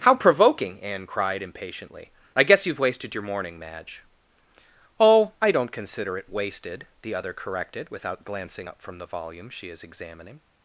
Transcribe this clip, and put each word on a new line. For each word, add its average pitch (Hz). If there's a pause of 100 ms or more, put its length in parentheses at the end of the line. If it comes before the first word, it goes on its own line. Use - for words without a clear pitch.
"How 254
provoking!" 165
Anne 98
cried 95
impatiently. 90 (220)
"I 131
guess 196
you've 143
wasted 123
your 107
morning, 98
Madge." 80 (960)
"Oh, 220
I 214
don't 127
consider 98
it 95
wasted," 98 (160)
the 110
other 92
corrected 95
without 95
glancing 95
up -
from 92
the 85
volume 85
she 92
is 82
examining. 85 (240)